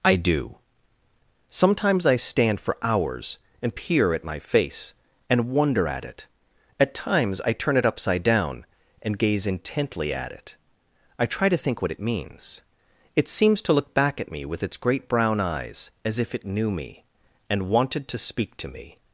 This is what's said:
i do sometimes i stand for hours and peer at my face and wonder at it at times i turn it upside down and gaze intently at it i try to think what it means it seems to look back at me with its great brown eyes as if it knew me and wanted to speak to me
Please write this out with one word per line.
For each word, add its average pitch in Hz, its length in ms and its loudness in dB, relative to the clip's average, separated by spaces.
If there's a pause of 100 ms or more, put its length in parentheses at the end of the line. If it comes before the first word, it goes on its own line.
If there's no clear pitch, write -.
i 190 120 6
do 82 420 0 (920)
sometimes 190 560 2
i 131 80 6
stand 113 440 2
for - 220 -2
hours 82 560 -2 (240)
and 120 140 -4
peer 110 400 2
at 80 100 -4
my 76 160 -8
face - 540 0 (360)
and 120 200 2
wonder 131 380 2
at 65 180 -6
it - 200 -16 (540)
at 135 140 4
times 110 500 0
i 117 80 0
turn 139 240 0
it 123 80 4
upside 92 400 0
down 85 400 0 (380)
and 104 160 -2
gaze 107 280 2
intently 90 680 -4
at 65 180 -8
it - 240 -18 (640)
i 120 80 2
try 190 240 0
to 180 80 4
think - 240 -2
what 90 100 -2
it - 80 -8
means 101 640 -6 (520)
it 147 140 2
seems 214 340 4
to 165 120 2
look 143 200 0
back 139 280 0
at - 100 -8
me 71 140 -8
with 80 180 -4
its - 140 -6
great 131 320 -2
brown 113 320 2
eyes 69 480 -4 (160)
as 110 120 0
if 120 160 -2
it - 120 -6
knew 104 260 -2
me 71 320 -8 (460)
and 95 180 0
wanted 127 400 2
to 117 100 -6
speak - 400 -4
to 69 120 -8
me 62 300 -16 (140)